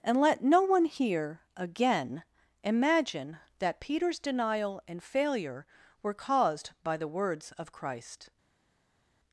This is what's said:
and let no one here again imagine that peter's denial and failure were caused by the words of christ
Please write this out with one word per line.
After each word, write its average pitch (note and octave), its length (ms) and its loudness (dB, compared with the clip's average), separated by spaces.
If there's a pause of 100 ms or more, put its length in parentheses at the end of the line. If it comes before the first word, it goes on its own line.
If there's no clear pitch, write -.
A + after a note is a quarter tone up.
and A#3 160 2
let D4 240 4
no E4 200 6
one F#4+ 220 6
here E3 560 -2 (140)
again F3 680 -2 (400)
imagine A3+ 760 0 (220)
that F3+ 220 -2
peter's D#4+ 380 -2
denial A3 680 -2
and E3+ 160 -12
failure G#3 640 -2 (360)
were G#3 140 -4
caused G3+ 560 0 (120)
by D#3+ 140 -2
the D#3+ 100 -6
words E3 460 -4
of - 180 -10
christ - 600 -10 (1000)